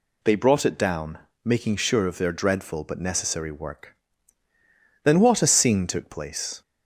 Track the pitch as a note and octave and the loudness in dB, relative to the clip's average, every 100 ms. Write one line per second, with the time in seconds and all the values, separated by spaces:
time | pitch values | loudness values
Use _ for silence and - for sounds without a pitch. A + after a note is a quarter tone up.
0 | _ _ - G#2 B2 C#3 A2+ A#2 G2 E2+ | _ _ 0 2 4 4 0 0 -2 -2
1 | D#2 D#2+ _ _ A2 A#2 A2+ G2+ - A#2+ | -6 -12 _ _ -2 -2 0 -4 0 0
2 | F#2 - F2+ E2+ G2+ G2 - D#2+ D2+ E2 | 0 -2 -4 0 0 0 -4 -10 -8 -6
3 | F2+ F2+ - E2+ D#2+ D2 D#2 D2 - _ | -4 -4 -4 -6 -8 -8 -12 -12 -20 _
4 | _ _ _ _ _ _ _ _ _ _ | _ _ _ _ _ _ _ _ _ _
5 | C#3+ E3 A#3+ G#3+ D#3+ - B2+ G2+ F2+ F2 | 4 6 6 4 2 4 4 2 0 -6
6 | - - D2 - - - _ _ | -8 -10 -10 -8 -10 -12 _ _